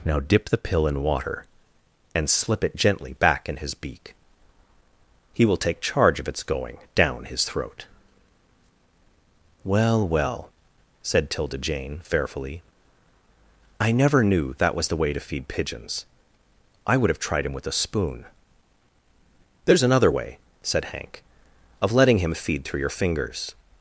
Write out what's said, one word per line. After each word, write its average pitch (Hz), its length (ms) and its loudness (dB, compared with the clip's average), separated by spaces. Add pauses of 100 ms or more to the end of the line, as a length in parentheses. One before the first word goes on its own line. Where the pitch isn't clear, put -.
Now 73 160 0
dip 76 300 2
the - 100 0
pill 80 300 0
in 71 140 -2
water, 69 440 -4 (680)
and 80 140 -2
slip - 340 0
it 85 140 -2
gently 73 360 0
back 78 360 2
in 71 80 -6
his 71 180 -8
beak. - 400 -14 (1160)
He 120 120 4
will 95 120 2
take - 240 -2
charge 92 380 2
of 73 80 -6
its - 160 -8
going 64 340 -6 (180)
down 76 300 2
his - 180 -6
throat."" - 420 -6 (1800)
Well, 107 420 2
well," 78 460 -2 (480)
said - 280 0
'Tilda 71 280 -4
Jane, 71 420 -6
fearfully," 71 640 -4 (1160)
I 110 120 0
never 135 320 4
knew 85 320 2
that 87 200 0
was 82 120 -2
the 85 100 -2
way 78 140 0
to 71 80 -4
feed 67 300 -8
pigeons. - 560 -8 (840)
I 117 100 4
would 117 120 2
have 78 100 0
tried 73 260 -2
him 69 80 -4
with 67 140 -8
a 78 40 -6
spoon."" 76 540 -4 (1400)
There's 156 180 6
another 123 280 6
way," 64 300 -2 (240)
said - 220 -2
Hank, - 380 -12 (580)
of 101 120 2
letting 123 260 6
him 82 160 0
feed 71 300 -4
through 71 160 -4
your 69 100 -2
fingers. 73 640 -4 (260)